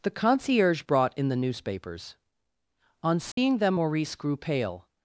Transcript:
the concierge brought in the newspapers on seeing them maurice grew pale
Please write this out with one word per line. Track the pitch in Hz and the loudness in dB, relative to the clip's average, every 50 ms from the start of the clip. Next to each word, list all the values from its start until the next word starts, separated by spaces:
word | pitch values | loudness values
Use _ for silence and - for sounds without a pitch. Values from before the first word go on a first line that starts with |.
| - | -6
the | 202 | -6
concierge | - - - 226 262 269 - - 262 226 190 180 170 143 | -4 0 2 2 2 2 2 0 2 4 4 4 2 0
brought | - - 147 135 127 127 _ - | 0 0 2 2 2 2 _ -2
in | 139 | -2
the | 135 127 | 0 0
newspapers | 123 127 127 120 - - 110 98 92 - 90 85 87 - - - _ _ _ _ _ _ _ _ _ _ _ _ _ _ _ _ _ | 0 0 -2 -2 -4 -6 -8 -8 -6 -8 -12 -12 -12 -14 -18 -20 _ _ _ _ _ _ _ _ _ _ _ _ _ _ _ _ _
on | - 165 170 170 | 0 0 0 0
seeing | - - - 247 254 269 269 220 | -2 -4 -2 0 0 2 2 2
them | 208 190 | 2 2
maurice | 190 180 165 156 151 156 156 - - | 2 2 0 0 0 -2 -2 -4 -6
grew | _ - 147 147 | _ -4 -4 -4
pale | 139 - 165 147 131 117 95 87 90 _ _ _ _ | -2 -2 -2 -2 -2 -2 -4 -6 -10 _ _ _ _